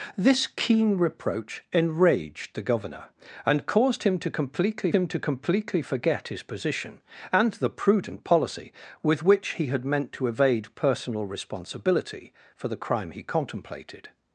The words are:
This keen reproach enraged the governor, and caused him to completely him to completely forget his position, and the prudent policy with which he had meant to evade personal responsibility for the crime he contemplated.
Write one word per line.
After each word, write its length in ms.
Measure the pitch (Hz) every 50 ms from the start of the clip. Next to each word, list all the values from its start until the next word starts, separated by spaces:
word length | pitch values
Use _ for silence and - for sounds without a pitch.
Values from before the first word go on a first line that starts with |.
| - - -
This 300 | - 180 254 262 254 -
keen 500 | - _ - - - 226 220 220 220 202
reproach 640 | 180 175 165 - - - 107 87 113 110 - - - _ _
enraged 840 | - 170 165 165 156 160 180 175 139 95 78 78 76 - - - _
the 60 | -
governor, 480 | 98 120 120 110 101 90 - - - - _ _ - - - - -
and 200 | - 143 143 -
caused 380 | - - 214 247 269 233 - -
him 160 | 196 185 175
to 120 | - 160
completely 600 | - - 147 131 - - 180 220 214 - - 175
him 160 | - 190 180 175
to 120 | - -
completely 600 | - - 139 127 - - 170 214 214 - - 170
forget 460 | 139 - 139 123 - 165 143 - -
his 160 | - 107 95 -
position, 580 | - 107 98 - 156 143 - - - - - _ _ - - - -
and 220 | - 185 233 226 -
the 160 | - 135 120
prudent 540 | - - - 190 220 202 - - 90 - _
policy 500 | - 170 160 135 107 - - - - _ - - - - _ -
with 200 | 151 156 - 156
which 280 | 185 202 202 - -
he 160 | - - 156
had 180 | 123 139 127 120
meant 280 | 139 147 143 139 - -
to 140 | - 131
evade 480 | 120 113 120 139 135 123 113 107 - _
personal 500 | - - 143 123 - - 127 113 107 104
responsibility 1080 | 98 98 95 - _ - 92 85 - - 98 - 185 185 160 - - - 78 73 - _ _ _ _ _
for 140 | _ - 117
the 80 | 110
crime 340 | 117 - - 123 110 98 82
he 120 | 78 - -
contemplated. 840 | - - 165 143 - - 98 - - - 71 - - - - - - _ _ _ _